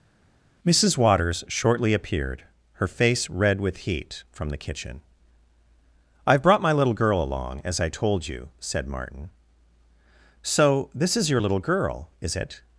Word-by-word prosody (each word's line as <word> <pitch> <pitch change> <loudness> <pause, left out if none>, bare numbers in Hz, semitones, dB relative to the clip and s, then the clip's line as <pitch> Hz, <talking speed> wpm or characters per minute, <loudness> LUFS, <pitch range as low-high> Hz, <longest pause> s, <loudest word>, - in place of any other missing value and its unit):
Missus 175 +2 +5
Waters 90 -8 +3
shortly 115 -1 +1
appeared, 65 -10 -3 0.3
her - - -2
face 120 +5 +1
red 100 +1 +1
with 95 -2 -3
heat, 90 -9 -7
from 75 - -8
the 70 - -9
kitchen. 65 +5 -10 1.2
"I've 140 - +4
brought 195 +4 +7
my 160 -2 +3
little 140 -5 +3
girl 105 -3 +2
along, 65 -2 -6
as 90 -1 -3
I 80 -2 -1
told 100 -5 -2
you," 60 -1 -11
said - - -4
Martin. 70 +4 -11 1.1
"So 140 -3 +3
this 180 +6 +1
is 215 -10 +1
your 125 -4 +2
little 100 -3 0
girl, - - -2
is - - -4
it? - - -8
100 Hz, 150 wpm, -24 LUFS, 80-125 Hz, 1.2 s, brought